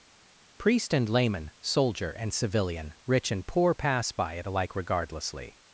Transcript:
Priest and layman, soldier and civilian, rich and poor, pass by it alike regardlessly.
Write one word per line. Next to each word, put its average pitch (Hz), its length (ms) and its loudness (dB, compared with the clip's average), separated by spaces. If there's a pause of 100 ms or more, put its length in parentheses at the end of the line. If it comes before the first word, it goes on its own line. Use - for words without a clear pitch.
(580)
Priest 226 360 2
and 123 160 4
layman, 107 420 2 (100)
soldier 123 500 0
and 107 220 -4
civilian, 90 640 -2 (120)
rich 127 240 2
and 95 140 -2
poor, 175 300 2
pass 131 380 0
by 85 220 -2
it 87 120 -6
alike 95 280 -2
regardlessly. 80 840 -4 (160)